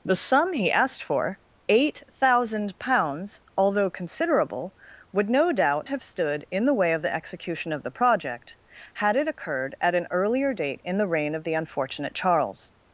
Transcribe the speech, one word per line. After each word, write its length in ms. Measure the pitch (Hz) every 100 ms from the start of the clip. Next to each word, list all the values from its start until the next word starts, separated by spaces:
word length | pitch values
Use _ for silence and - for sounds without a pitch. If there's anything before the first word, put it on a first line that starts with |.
The 120 | -
sum 380 | 185 - 262 359
he 180 | 320 180
asked 320 | 185 262 -
for, 340 | - 143 120 196 _ _ -
eight 320 | 214 294 - -
thousand 720 | - 262 247 233 214 202 -
pounds, 600 | 247 247 160 143 202 - _
although 360 | - 196 202 196
considerable, 840 | - 175 - 330 262 151 117 175 _ - - -
would 160 | 190 208
no 220 | 254 349
doubt 380 | 233 151 147 -
have 120 | 269
stood 420 | - - 156 147 -
in 160 | 190 254
the 80 |
way 180 | 254 170
of 120 | 165
the 100 | 156
execution 580 | 160 - 170 - 160 165
of 120 | 151
the 80 | -
project 680 | - 247 208 139 120 - - _ - - -
had 200 | 208 226
it 120 | 311
occurred 480 | - - 135 135 -
at 140 | 175
an 140 | 175 170
earlier 460 | 180 202 254 277 202
date 260 | 143 131
in 140 | 175 190
the 100 | 202
reign 280 | 165 151 160
of 80 |
the 100 | 165
unfortunate 600 | 160 160 - 131 - 143 -
Charles. 560 | 185 170 113 95 - _ _